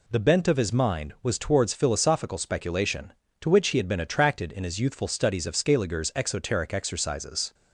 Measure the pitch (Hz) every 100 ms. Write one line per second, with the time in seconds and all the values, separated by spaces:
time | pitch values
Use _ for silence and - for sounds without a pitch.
0 | _ 117 107 180 175 139 104 120 123 82
1 | 76 - 127 - - 147 113 - 139 104
2 | - 160 - 90 - 90 87 87 101 69
3 | 67 _ _ _ 160 196 - 131 92 95
4 | 80 - 147 - 85 98 90 90 135 -
5 | 98 - 123 92 80 - - 143 92 82
6 | 80 135 - 101 - 101 80 98 - 87
7 | 78 71 73 - - _ _